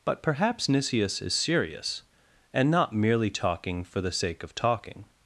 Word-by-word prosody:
But - - -2
perhaps 210 - +1
Nicias 130 -8 +1
is - - -3
serious, - - 0 0.5
and 130 +3 +4
not 170 -8 +3
merely 110 0 +3
talking 90 -1 -3
for 90 +2 -5
the 95 -1 -3
sake 85 -1 -2
of 80 -2 -14
talking. 115 -3 -2
110 Hz, 160 wpm, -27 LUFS, 95-140 Hz, 0.5 s, and